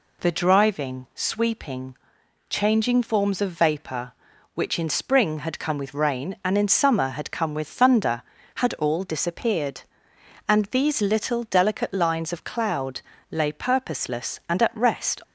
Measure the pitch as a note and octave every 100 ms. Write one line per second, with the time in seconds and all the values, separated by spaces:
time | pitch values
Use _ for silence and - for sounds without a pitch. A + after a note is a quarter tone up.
0 | _ _ F3 E3 F3 F#3+ G#3+ G3+ C3+ B2+
1 | B2+ - - G#3 A#3 A3+ - B2+ C3 B2+
2 | _ _ _ _ _ - G#3 A3 A3 B3
3 | A#3 G#3+ G3+ F#3+ G3 E3+ D#3+ D3+ - B2+
4 | B2 _ _ _ _ - - - D#3+ -
5 | - C4 F3+ D#3 D3 - - D3 C3+ C#3+
6 | D3+ B2+ D3+ - F#3 G3+ G#3 - C#4 G#3
7 | C3+ C3 - - D#3+ D3+ D3+ - B3+ B3
8 | C3 A#2+ _ _ - - A#3+ - D3+ E3
9 | F#3+ D#3 F3 - A#3 F#3 C#3+ - - _
10 | _ _ - - - G#3+ G#3 B3+ D4 -
11 | G3+ G#3+ - A#3+ A#3 F#3+ G3 - - G3
12 | E3 E3 D#3+ E3+ - - A3 D#3 C3+ B2+
13 | - - _ D#3+ D3+ - - C4 - C#3+
14 | - A#2+ - - - F3+ A#3 - A3+ -
15 | - - -